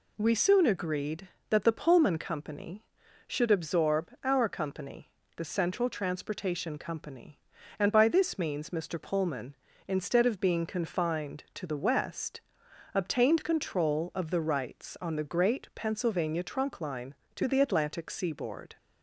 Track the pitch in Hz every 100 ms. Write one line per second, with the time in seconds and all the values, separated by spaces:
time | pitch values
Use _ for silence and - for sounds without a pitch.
0 | _ - 214 226 - 392 311 190 165 151
1 | 143 160 190 _ _ 214 226 - - 349
2 | 254 160 - 151 - 143 - 202 _ _
3 | _ - _ - 233 196 160 180 156 151
4 | 165 - 262 269 220 - 147 - 139 120
5 | - _ _ - 165 - 180 - 240 -
6 | 185 185 - - 190 175 170 151 - 160
7 | 151 131 147 - _ _ - - 202 214
8 | 220 339 370 - 165 143 156 165 - 165
9 | - 196 185 127 123 - _ _ - 190
10 | - 240 240 208 185 170 165 180 165 -
11 | 170 160 147 147 - - 143 147 180 254
12 | - - - - _ _ _ - - 196
13 | 185 - 247 320 - 320 - 190 160 151
14 | 175 - 160 170 156 143 123 - - -
15 | 175 151 151 165 185 262 - - 220 214
16 | 233 180 156 160 180 - 277 - 151 127
17 | 127 - _ - 262 262 277 170 151 -
18 | - - 175 147 120 101 - - _ _